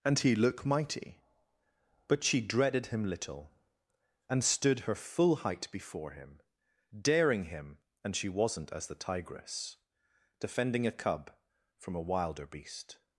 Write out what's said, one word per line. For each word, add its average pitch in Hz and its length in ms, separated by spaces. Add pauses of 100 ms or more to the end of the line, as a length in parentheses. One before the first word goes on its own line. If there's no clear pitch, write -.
And 139 160
he 123 160
look 120 300
mighty; 143 540 (880)
but 143 160
she 131 180
dreaded 120 460
him 110 180
little, 76 440 (800)
and 127 140
stood 135 380
her 107 140
full 170 420
height - 340
before 80 400
him, 69 300 (560)
daring 139 480
him, 73 340 (240)
and 101 120
she 98 140
wasn't 92 420
as - 160
the 76 80
tigress - 840 (600)
defending 123 480
a - 40
cub 76 400 (460)
from 90 180
a 85 60
wilder 82 440
beast. - 540 (180)